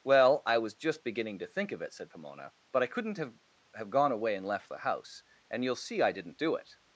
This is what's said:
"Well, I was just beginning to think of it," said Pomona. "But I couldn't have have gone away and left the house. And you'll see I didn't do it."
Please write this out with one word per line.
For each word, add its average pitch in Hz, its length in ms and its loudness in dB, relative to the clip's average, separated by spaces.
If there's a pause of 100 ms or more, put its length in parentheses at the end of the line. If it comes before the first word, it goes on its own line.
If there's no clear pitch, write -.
"Well, 135 440 8
I 117 100 4
was 113 160 0
just 156 300 -4
beginning 110 360 -4
to 87 80 -8
think 202 240 -4
of 98 80 -8
it," 80 140 -8
said 85 160 -12
Pomona. 71 440 -16 (180)
"But 127 100 2
I 123 60 2
couldn't 214 300 -6
have 135 200 -10 (380)
have 104 160 -10
gone 139 200 4
away 110 240 0
and 95 120 -6
left 101 200 -4
the - 120 -12
house. - 440 -6 (240)
And 117 160 -4
you'll 127 120 0
see 208 260 -4
I 110 100 4
didn't 90 280 -12
do 156 160 0
it." - 240 -12 (160)